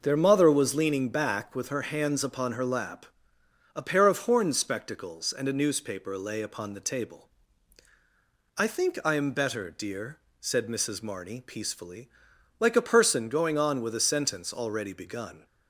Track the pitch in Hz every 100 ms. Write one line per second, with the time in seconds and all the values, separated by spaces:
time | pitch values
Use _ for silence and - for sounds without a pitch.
0 | 143 147 180 202 165 143 131 135 156 143
1 | 127 151 143 101 - 131 123 143 - 151
2 | 147 143 131 - 123 113 127 123 92 87
3 | - _ _ _ _ _ _ 160 - 180
4 | 202 180 - 240 185 123 - 110 - 107
5 | 90 82 - - 135 135 147 139 - 98
6 | 98 98 101 107 104 - 104 101 - 131
7 | 101 76 _ _ _ _ _ - _ _
8 | _ _ _ _ _ - 220 - 370 339
9 | 156 151 143 131 135 117 90 80 104 95
10 | 113 - _ _ - 127 113 113 - 98
11 | 107 95 90 120 - 113 104 - 87 95
12 | 131 _ _ _ _ _ 233 240 233 233
13 | 220 131 113 143 165 151 151 139 113 110
14 | - 147 143 92 85 - 117 107 101 92
15 | 87 117 101 82 _ _